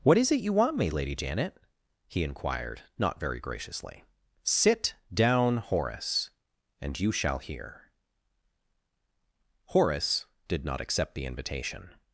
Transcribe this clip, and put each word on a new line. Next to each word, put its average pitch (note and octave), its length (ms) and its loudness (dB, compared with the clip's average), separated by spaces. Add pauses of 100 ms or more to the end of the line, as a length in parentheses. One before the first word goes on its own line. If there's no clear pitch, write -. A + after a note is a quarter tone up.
"What D#3 140 8
is B3+ 140 4
it C#4+ 100 4
you G3+ 120 0
want B3+ 240 4
me, A2 120 2
Lady C#2+ 260 -2
Janet?" D#2+ 420 -4 (500)
he F2 160 -2
inquired, C2 580 -6 (160)
not - 220 0
very B1+ 200 -4
graciously. - 640 -10 (400)
"Sit - 520 2 (180)
down, A#2+ 440 4
Horace, D2 720 -2 (480)
and C#2+ 200 -6
you G#2 120 2
shall C#2 280 -2
hear." - 520 -12 (1700)
Horace E2+ 600 2 (220)
did D2 180 -2
not C2+ 160 -2
accept - 340 -2
the C#2 100 -4
invitation. B1+ 680 -8 (180)